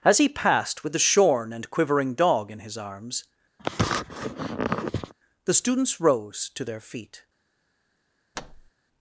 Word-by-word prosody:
As 190 +3 +8
he 295 - +6
passed 280 - 0
with - - -6
the - - -1
shorn 120 - +5
and 115 -1 -11
quivering 145 -5 0
dog 120 -11 +2
in 110 0 -14
his 110 0 -11
arms, 105 +4 -7 2.2
the 180 - +1
students 250 -1 +3
rose 105 -10 +1
to 135 - -6
their 110 -2 -9
feet. - - -14
125 Hz, 120 wpm, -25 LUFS, 110-180 Hz, 2.2 s, As